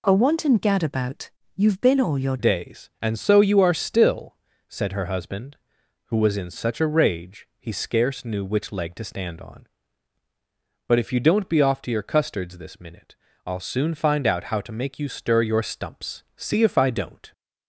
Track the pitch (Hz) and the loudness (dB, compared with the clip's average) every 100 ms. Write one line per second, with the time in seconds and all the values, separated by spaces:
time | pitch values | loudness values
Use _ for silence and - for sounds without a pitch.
0 | - 190 254 320 302 233 208 196 156 135 | 4 4 4 2 2 2 2 0 0 -2
1 | 127 - - _ _ - 208 190 247 269 | -4 -6 -16 _ _ 0 0 4 2 4
2 | 196 139 135 131 110 90 - - - _ | 2 0 0 2 2 0 -4 -16 -20 _
3 | 113 110 - 208 202 202 180 165 - 220 | -4 -2 4 6 6 4 4 2 -2 4
4 | 185 87 - _ _ _ _ - 98 98 | 4 2 -10 _ _ _ _ -6 -4 -2
5 | 90 92 90 98 131 - _ _ _ _ | -2 -4 -4 -10 -10 -18 _ _ _ _
6 | _ 113 107 101 87 - 113 - 156 156 | _ 2 2 0 -6 -6 -6 -2 0 2
7 | 127 85 90 101 - _ 117 104 - 113 | 2 0 -10 -20 -20 _ -10 -8 -2 0
8 | 123 139 117 104 95 104 - 98 85 - | 0 -2 -6 -4 -2 -4 -4 -6 -6 -8
9 | 107 98 90 82 - - - _ _ _ | -10 -8 -8 -8 -14 -16 -20 _ _ _
10 | _ _ _ _ _ _ _ _ - 120 | _ _ _ _ _ _ _ _ 0 2
11 | 113 127 131 202 185 156 139 135 - 113 | 2 2 4 2 0 2 2 0 -4 -4
12 | - 151 147 101 87 90 78 - 85 82 | 0 -2 0 -6 -8 -10 -16 -14 -16 -18
13 | _ - _ _ - 92 - 127 156 160 | _ -20 _ _ -8 -8 -4 -2 -2 0
14 | 151 147 120 87 - 107 - 110 135 - | 0 2 0 0 -2 -6 -4 -6 -6 -6
15 | 147 - - 113 113 110 110 - 87 - | -8 -6 0 2 2 -2 -2 -8 -10 -10
16 | - - _ _ - 214 226 - 131 110 | -16 -16 _ _ -4 2 2 4 2 0
17 | 82 - - _ _ _ | -6 -10 -20 _ _ _